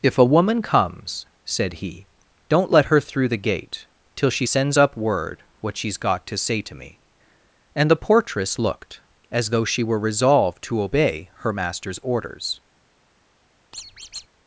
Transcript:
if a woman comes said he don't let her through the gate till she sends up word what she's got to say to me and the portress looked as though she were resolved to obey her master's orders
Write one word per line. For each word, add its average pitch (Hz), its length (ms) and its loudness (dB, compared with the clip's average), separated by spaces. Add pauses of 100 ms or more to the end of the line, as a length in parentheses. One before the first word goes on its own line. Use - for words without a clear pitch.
if 131 140 2
a 127 80 8
woman 185 380 4
comes - 640 -2 (180)
said 95 280 -4
he 90 340 -10 (420)
don't 175 220 2
let 156 160 6
her 151 120 4
through 135 280 -2
the 117 100 -2
gate 98 480 -4 (300)
till 135 160 2
she - 160 -2
sends 139 340 0
up 143 180 4
word 95 460 -4 (180)
what 104 160 -6
she's 104 220 -6
got 92 300 -2
to 101 100 -6
say 107 240 -2
to - 140 -14
me 69 240 -18 (720)
and 151 160 2
the 160 60 8
portress 208 640 0
looked - 400 -4 (320)
as 117 180 -2
though 113 140 2
she - 180 -2
were 110 180 0
resolved 110 640 2
to 110 200 -2
obey 98 560 0
her 110 140 -2
master's 92 460 -6
orders - 600 -6 (1900)